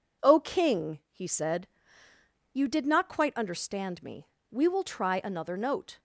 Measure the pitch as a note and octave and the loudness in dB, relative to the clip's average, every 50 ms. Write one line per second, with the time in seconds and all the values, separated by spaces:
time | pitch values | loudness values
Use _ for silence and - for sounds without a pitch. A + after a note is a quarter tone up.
0 | _ _ _ _ - C4 D4+ D#4+ - - - F#4 E4+ D#4 A3+ E3+ D#3 D#3 D#3 D3 | _ _ _ _ 6 8 8 8 4 0 0 2 4 4 2 2 -2 -6 -8 -10
1 | _ _ _ _ F#3 E3+ - - D3+ D#3+ E3 F3+ F#3 _ _ _ _ _ - - | _ _ _ _ -8 -6 -4 -4 -2 -2 -2 -4 -4 _ _ _ _ _ -20 -20
2 | - - _ _ _ _ _ _ _ _ _ C4 C#4 A#3+ D#4 D#4 B3+ C#4+ D#4 E4 | -20 -20 _ _ _ _ _ _ _ _ _ -2 -2 0 0 -2 2 2 2 2
3 | F#4 - - - D4+ D4 - A#3+ A3+ F3+ E3+ - - - G#3 G3 G3 F#3+ F3 E3 | 2 0 0 0 0 0 0 -2 -4 -4 -4 -8 -8 -6 -6 -6 -4 -6 -8 -8
4 | - A#2+ - - D3 _ _ _ _ _ A3 A#3+ D4+ F4 F4+ G4 F#4 - - - | -10 -14 -14 -14 -16 _ _ _ _ _ -2 2 2 2 2 0 -4 -4 -4 -2
5 | G3+ F#3 F#3 F#3+ - G3+ F#3+ E3 D#3+ E3 F3+ F#3+ A3 C4+ C#4 - - - - _ | 0 0 0 -2 -2 -4 -6 -6 -4 -4 -4 -2 -2 -2 -2 -4 -6 -12 -20 _